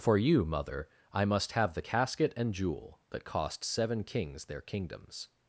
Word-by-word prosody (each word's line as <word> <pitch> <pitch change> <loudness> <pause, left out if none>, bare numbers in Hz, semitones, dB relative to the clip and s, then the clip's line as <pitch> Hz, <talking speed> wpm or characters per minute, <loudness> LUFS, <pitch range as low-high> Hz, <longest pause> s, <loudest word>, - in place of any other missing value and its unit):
For 110 -3 +6
you, 135 - +6
mother, 75 -2 -4 0.2
I 100 +1 +3
must 100 0 +2
have 105 -8 +2
the 90 - -4
casket 130 +6 +2
and 120 -2 -1
jewel 95 -1 -4
that - - -8
cost - - -3
seven 115 -2 0
kings 75 -8 -4
their - - -9
kingdoms. 95 -6 -8
105 Hz, 175 wpm, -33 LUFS, 95-120 Hz, 0.2 s, For